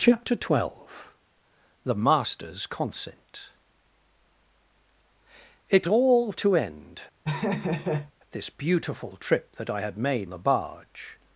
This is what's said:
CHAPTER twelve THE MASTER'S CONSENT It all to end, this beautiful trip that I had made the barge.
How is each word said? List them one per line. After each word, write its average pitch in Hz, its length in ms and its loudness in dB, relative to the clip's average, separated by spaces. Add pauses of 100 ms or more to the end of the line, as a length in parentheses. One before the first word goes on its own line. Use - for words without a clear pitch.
CHAPTER 240 320 4
twelve - 760 -2 (720)
THE 127 100 0
MASTER'S 107 720 0
CONSENT - 840 -10 (2250)
It 190 200 6
all 240 460 4
to 202 200 2
end, 78 480 -2 (1300)
this - 220 -8
beautiful 143 680 -4
trip - 380 -2
that 113 160 -6
I 104 100 -2
had 101 160 -6
made 117 320 -2
the 92 80 -10
barge. 92 800 -4 (160)